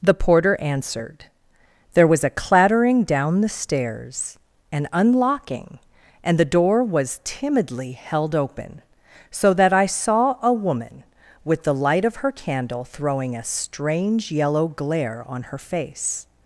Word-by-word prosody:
The 195 0 +6
porter 175 +4 +4
answered; 135 -6 -6 0.7
there 170 -1 +8
was 160 -3 +3
a 145 - +1
clattering 230 +6 +4
down 155 +2 +1
the 220 -1 -1
stairs, 120 - -5 0.3
an 145 -1 -4
unlocking, 250 +9 +1 0.5
and 170 -1 +1
the 170 - +4
door 180 - +3
was 150 - -2
timidly 165 - -3
held 155 +5 -4
open, 140 -4 -5 0.5
so 200 -2 +3
that 190 0 +5
I 195 +1 +5
saw 220 +7 +2
a 240 +1 +4
woman, 175 - -4 0.4
with 160 +1 -1
the 150 - +1
light 140 +8 +1
of 230 0 -1
her 275 0 -2
candle 125 - -6
throwing 135 -1 -4
a 115 - -10
strange 180 - -2
yellow 150 +1 +1
glare 145 -6 -5
on 125 -1 -10
her 140 - -11
face. 150 - -5
160 Hz, 140 wpm, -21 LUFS, 140-195 Hz, 0.7 s, there